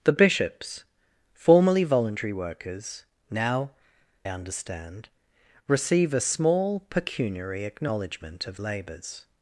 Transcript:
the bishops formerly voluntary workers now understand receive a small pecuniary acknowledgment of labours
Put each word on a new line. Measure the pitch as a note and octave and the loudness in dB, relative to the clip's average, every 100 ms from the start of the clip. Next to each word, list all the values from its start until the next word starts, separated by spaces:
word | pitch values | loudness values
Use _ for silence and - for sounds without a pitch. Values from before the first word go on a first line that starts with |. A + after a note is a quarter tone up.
the | - | 4
bishops | D3 G3 - E2+ - - - _ _ _ _ _ | 6 4 4 -4 -6 -16 -16 _ _ _ _ _
formerly | _ - E3+ F#3 F#3+ | _ 8 8 8 2
voluntary | E3+ C3 A2+ G#2 A2 | 2 2 2 -4 -6
workers | G2 F2 E2 F#2 F#2 - - _ _ _ | -6 -8 -8 -10 -12 -12 -16 _ _ _
now | G#2+ A#2 B2+ C#3 _ _ _ _ _ G2 | -2 0 0 -4 _ _ _ _ _ -10
understand | F#2 F2+ - - E2+ E2 F#2+ - _ _ _ _ _ - | -8 -8 -10 -10 -10 -10 -16 -18 _ _ _ _ _ 0
receive | C#3 - F3 E3+ | 0 2 2 4
a | C3+ | 0
small | - - D#3+ F3+ G3 G3+ _ | -2 0 2 2 0 -4 _
pecuniary | F3+ - - A2+ F2+ F#2 F#2+ | -4 -4 -4 -4 -4 -8 -6
acknowledgment | G#2 - A#2 G#2+ F#2+ - D#2+ F2 | -8 -6 -4 -4 -6 -10 -14 -12
of | - F#2+ | -12 -8
labours | G#2 G#2 E2 D#2+ - - _ _ | -6 -6 -8 -14 -14 -16 _ _